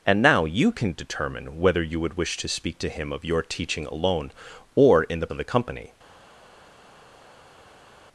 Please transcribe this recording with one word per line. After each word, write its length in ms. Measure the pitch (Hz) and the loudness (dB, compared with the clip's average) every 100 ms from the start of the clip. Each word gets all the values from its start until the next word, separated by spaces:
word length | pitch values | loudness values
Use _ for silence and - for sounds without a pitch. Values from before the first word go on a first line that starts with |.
And 160 | - 101 | 2 4
now 240 | 135 120 | 4 4
you 260 | 80 85 226 | 2 0 0
can 220 | - 104 | 0 -4
determine 640 | 78 - - 71 62 65 76 | -4 -10 -6 -6 -8 -12 2
whether 240 | 90 87 | 2 2
you 160 | 80 80 | -2 -2
would 180 | 80 87 | -4 -4
wish 200 | 82 - | -6 -6
to 100 | 82 | -6
speak 320 | - 87 - | -6 -6 -6
to 100 | 85 | -8
him 240 | - 73 | -6 -8
of 120 | 69 | -6
your 180 | 80 82 | -2 -2
teaching 420 | - - 80 - | -2 -8 -6 -6
alone 460 | 73 80 92 85 69 - - - - | -8 -2 0 0 -4 -14 -20 -20 -2
or 300 | - 135 85 | 6 8 8
in 160 | 80 85 | 4 -4
the 80 | 80 | -4
of 80 | 71 | -6
the 60 | |
company. 500 | 76 123 120 - - _ - - - - - - - - - - - - - - - - - - - - - | -2 -2 -2 -12 -14 _ -20 -20 -20 -20 -20 -20 -20 -20 -20 -20 -20 -20 -20 -20 -20 -20 -20 -20 -20 -20 -20